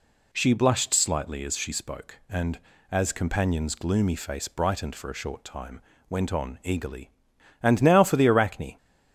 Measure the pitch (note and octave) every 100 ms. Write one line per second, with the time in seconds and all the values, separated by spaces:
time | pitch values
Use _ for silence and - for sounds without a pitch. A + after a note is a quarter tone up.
0 | _ _ _ - B2+ A2+ B2+ B2 - -
1 | - D#2 C#2 C#2+ C#2+ - - D#2+ - C2+
2 | - - _ F2+ E2+ E2 _ _ _ F#2+
3 | F#2+ - E2+ G#2 F#2 E2 D#2 - E2 G#2
4 | G2+ D#2+ - C#2+ - - E2+ G2 D2 -
5 | C#2 C#2 - C2+ - D2+ B1+ C2 _ _
6 | _ F#2 F#2 F2 C2 - F#2 F#2 - C2
7 | C2+ _ _ _ _ _ A#2 A#2+ C#3+ F#3
8 | F#3 C#3 C3 A2+ G#2+ - C#2 - _ _
9 | _